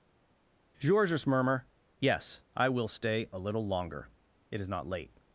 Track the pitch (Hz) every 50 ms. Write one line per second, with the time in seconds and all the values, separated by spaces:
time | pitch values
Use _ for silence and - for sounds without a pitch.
0 | _ _ _ _ _ _ _ _ _ _ _ _ _ _ _ - - 147 196 214
1 | 208 175 165 147 - 147 131 131 127 131 135 127 - _ _ _ _ _ _ _
2 | 127 135 107 - - - - - _ _ _ 123 123 131 127 123 113 107 - -
3 | - 113 110 110 113 - - 95 92 104 107 113 110 101 95 90 90 82 78 71
4 | 62 - _ _ _ _ _ _ _ _ - 104 98 92 98 90 65 80 92 87
5 | 71 - _ - _ _